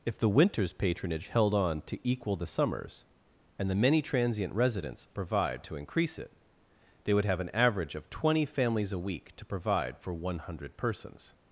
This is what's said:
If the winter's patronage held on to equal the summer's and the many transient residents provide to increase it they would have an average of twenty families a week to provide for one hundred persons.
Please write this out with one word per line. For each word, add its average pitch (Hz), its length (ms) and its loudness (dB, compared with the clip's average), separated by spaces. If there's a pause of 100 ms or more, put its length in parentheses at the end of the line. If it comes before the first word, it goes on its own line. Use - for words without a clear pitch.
If - 140 -4
the 110 120 4
winter's 110 440 4
patronage 85 540 -2
held 107 260 4
on 87 300 2
to - 200 -8
equal 123 320 0
the 85 120 -6
summer's 76 580 -4 (540)
and 98 100 0
the 95 60 2
many 135 260 4
transient 120 540 0
residents 101 560 -2
provide 87 540 -2
to 82 120 -8
increase 156 400 -2
it - 160 -10 (720)
they 104 80 2
would 101 140 4
have 92 140 2
an 87 100 -4
average 104 440 0
of 78 140 -8
twenty 156 380 2
families 113 460 0
a 92 60 -2
week 90 380 -6
to - 80 -16
provide 90 540 -2
for 90 160 -6
one 85 240 -4
hundred 76 360 -10
persons. - 600 -6 (160)